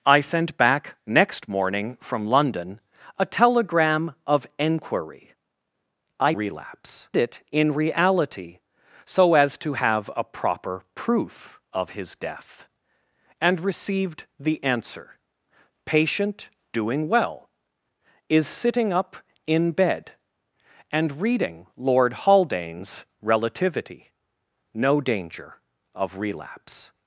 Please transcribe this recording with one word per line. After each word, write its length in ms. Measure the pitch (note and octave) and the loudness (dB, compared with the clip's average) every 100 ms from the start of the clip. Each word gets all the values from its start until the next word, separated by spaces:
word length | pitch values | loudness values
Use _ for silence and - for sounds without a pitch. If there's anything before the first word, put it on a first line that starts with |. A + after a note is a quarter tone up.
I 140 | C#3+ D3 | 6 4
sent 380 | C#3+ E3 E3 - | 4 -2 -2 2
back 380 | A#2+ C#3 - - | 2 2 -4 -18
next 420 | - B2 G3 - - | 2 4 4 -2 -4
morning 480 | G2 F#2+ G2+ G#2+ B2+ | -2 0 -2 -4 -8
from 260 | - A#2 | -8 -6
London 540 | G#2+ C3 D3 F#2 F2 G2+ _ _ - - | 2 2 2 -2 -8 -14 _ _ -20 -4
a 60 | |
telegram 920 | F#3+ - A#3+ A#3+ G3 E3+ D#3 D#3 D#3+ - | -4 2 2 4 0 0 2 0 -2 -8
of 220 | - D3 - - | 0 0 0 -2
enquiry 760 | D#3 D#3+ - G2+ D#2 C#2 _ _ _ _ _ _ _ _ _ _ | 0 0 -2 -6 -6 -14 _ _ _ _ _ _ _ _ _ _
(I 140 | C#3 | 0
relapse 720 | D#3+ G#2 D2+ - - - - - E3+ | 2 -4 -6 -14 -18 -16 -18 -2 0
it 260 | A#2+ - _ | 0 -4 _
in 220 | D3+ D3+ | 0 2
reality 840 | C#3+ D#3 D#3 F#3 F#3 D3 G2+ E2+ F2 _ _ _ - - | 2 -2 2 2 2 0 -6 -14 -16 _ _ _ -20 -4
so 300 | - F3+ D#3 | 4 6 6
as 200 | C#3+ - | 4 0
to 160 | D#3 | -6
have 360 | C3 A#2+ G#2+ G#2 - | -2 0 0 -2 -6
a 80 | |
proper 580 | - - A2 F2 G2 F#2+ _ - | -6 -2 -2 -2 -6 -8 _ -6
proof 640 | - A#3 F2 - - - _ | 0 0 -2 -10 -20 -20 _
of 200 | F#2+ F2+ | -4 -4
his 240 | G#2 F2+ - | -6 -10 -8
death) 500 | E2 D2+ - - - _ _ _ _ _ _ _ | -10 -10 -16 -20 -20 _ _ _ _ _ _ _
and 200 | E3+ F3+ | 0 2
received 680 | F#3+ - - F#3+ F#3+ D#3 - _ | -2 -4 -4 -2 -2 -6 -20 _
the 200 | C#3+ D#3 | -4 -2
answer, 560 | C#3 A#2+ - F#2 - - _ _ _ _ _ _ - | 0 -2 -4 -16 -18 -20 _ _ _ _ _ _ 0
"Patient 640 | D#3 D#3+ - G3+ G3+ - _ _ | 0 2 -2 -4 -6 -20 _ _
doing 360 | A#2 A2 C#3 D#3 | -4 -2 -2 0
well; 420 | G#3 E2+ D#2 _ _ _ _ _ _ _ _ _ | 0 0 -6 _ _ _ _ _ _ _ _ _
is 200 | D#3 D3+ | 0 2
sitting 440 | - A#3+ A#3+ A3 | -2 -2 0 0
up 240 | F3+ F#3+ - _ _ - | -2 -4 -12 _ _ -2
in 240 | D#3+ E3+ | 0 0
bed 440 | D#3+ F3+ G2+ - _ _ _ _ _ _ - _ | 0 0 0 -8 _ _ _ _ _ _ -20 _
and 320 | D3+ D#3+ C#3 | -2 -2 -2
reading 460 | A3 A#3+ G#2+ E2 F2+ - | -2 0 -2 -6 -20 -4
Lord 380 | C3 B2+ B2 | 2 4 4
Haldane's 920 | A2+ - G3 E3 F#2 E2+ E2+ G2 - - _ | 2 4 4 4 -2 -4 -10 -12 -14 -18 _
Relativity; 880 | G#2+ A2+ A2+ - F3+ C#3 - - _ _ _ _ _ _ _ | 0 2 2 -2 -2 -2 -8 -18 _ _ _ _ _ _ _
no 260 | A2 C3+ D3 | -2 2 2
danger 600 | C3 G#2+ E2+ - D2 - _ _ _ | 0 -2 -4 -12 -16 -20 _ _ _
of 240 | F#2 F#2+ F#2+ | -6 -6 -4
relapse." 720 | G#2 F#2+ - - - - - _ | -6 -6 -12 -16 -16 -18 -18 _